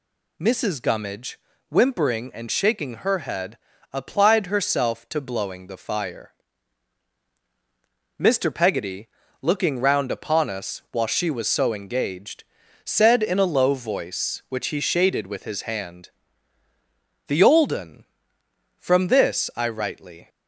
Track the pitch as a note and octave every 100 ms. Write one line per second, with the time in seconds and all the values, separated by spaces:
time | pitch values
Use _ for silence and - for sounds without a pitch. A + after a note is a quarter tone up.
0 | _ _ _ _ F3+ B3+ A3+ C#3+ C3+ A2
1 | G#2 G#2 B2+ - _ _ _ D#3 C4 B3
2 | C#3+ A2+ B2 A2 A#2 - G3 A#3 C#3 A2
3 | F#3+ F#3+ B2+ G2 F#2 - _ _ _ C#3
4 | - - G3+ A3 F3+ G3+ - D3 A#2+ A#2
5 | _ D3+ C3 A#2+ G2 F#2 F#2 F#2+ - G#2+
6 | G2 F2 - _ _ _ _ _ _ _
7 | _ _ _ _ _ _ _ _ _ _
8 | _ - F#3 B3 - - F3+ D3+ G2+ F#2+
9 | A2+ _ _ _ C#3+ G3+ E3 C3 C3 C#3+
10 | C3 A2 - D#3+ C3+ G2 - - _ A#2
11 | A2 - F3 B2 G#2+ - C3 G#2 G2 B2
12 | A2 F#2 G2+ - _ _ _ _ - -
13 | G#3+ A#3+ G#3+ G3 F#3+ C#3+ C3 C3+ A#2 G2
14 | F2 - - - _ B2+ - D3 - E3+
15 | F#3 C3 F#2+ G2+ A#2 G2+ - A2 F#2 F2+
16 | - _ _ _ _ _ _ _ _ _
17 | _ _ _ D#3 G#3 D#4+ B3 B2 E2+ D2+
18 | _ _ _ _ _ _ _ _ - F3+
19 | F#3 C4 D3 - - - A#2+ A2 G#2 -
20 | F2+ E2+ - _